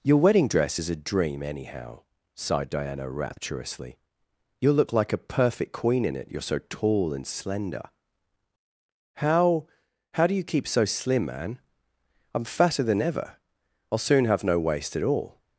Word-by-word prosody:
"Your 145 +1 +7
wedding 185 0 +7
dress - - +1
is 85 0 -3
a 85 - -1
dream, 75 -3 -2
anyhow," 65 -4 -10 0.3
sighed - - -2
Diana 70 -2 -5
rapturously. 65 -2 -7 0.6
"You'll 145 +2 +5
look 150 - +3
like 110 -2 +2
a - - -2
perfect 125 -3 0
queen 120 0 +1
in - - -2
it - - -9
you're - - -7
so - - -2
tall 100 -8 0
and 70 -1 -8
slender. 100 -1 -5 1.3
How 165 +1 +3 0.5
How 165 +1 +5
DO 195 - -1
you 185 -3 -1
keep 150 -5 -1
so 115 -3 +3
slim, 125 +4 0
Anne? 120 +3 -8 0.7
I'm - - -2
fatter 155 +3 +3
than 110 -4 +2
ever 165 -1 -3 0.5
I'll 110 0 -1
soon 135 -3 +6
have 105 -3 +2
no 90 -3 +2
waist 80 -3 -2
at - - -2
all." - - -1
110 Hz, 160 wpm, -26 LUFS, -, 1.3 s, Your